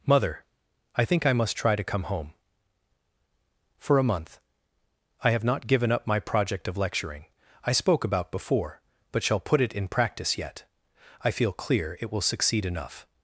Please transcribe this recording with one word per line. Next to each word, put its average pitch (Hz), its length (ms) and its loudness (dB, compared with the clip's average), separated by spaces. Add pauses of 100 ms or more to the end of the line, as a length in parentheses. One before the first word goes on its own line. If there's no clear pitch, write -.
Mother, 113 380 2 (520)
I 120 100 2
think 165 220 0
I 135 80 4
must 120 240 0
try 110 180 2
to 101 80 -4
come 95 200 -4
home 80 300 -6 (1400)
for - 200 2
a 135 60 4
month 90 360 -2 (840)
I 120 100 4
have 113 120 0
not 123 240 0
given 120 240 4
up 120 140 0
my 107 140 2
project 101 480 -2
of 92 100 -4
lecturing 80 480 -4 (380)
I 123 80 0
spoke 156 320 2
about 95 280 -2
before, 92 500 -2 (300)
but 120 120 -2
shall 104 160 0
put 147 220 2
it 117 120 0
in 98 140 -2
practice - 500 -2
yet; - 260 -10 (600)
I 120 80 2
feel 110 200 0
clear 87 480 -2
it 110 120 -6
will 107 100 -2
succeed - 440 -2
enough. 85 400 -6 (180)